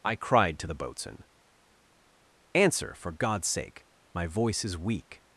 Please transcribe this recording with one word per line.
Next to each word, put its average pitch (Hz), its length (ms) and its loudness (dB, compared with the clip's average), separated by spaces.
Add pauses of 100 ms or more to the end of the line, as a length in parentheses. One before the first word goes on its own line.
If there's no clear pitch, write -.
I 110 120 -2
cried 98 420 4
to - 100 -8
the 82 100 -6
boatswain: - 500 -10 (1300)
"Answer, - 400 4
for - 180 -8
God's 104 340 -2
sake! - 380 -6 (300)
My 85 120 -2
voice 107 380 0
is 90 140 -4
weak." - 440 -4 (140)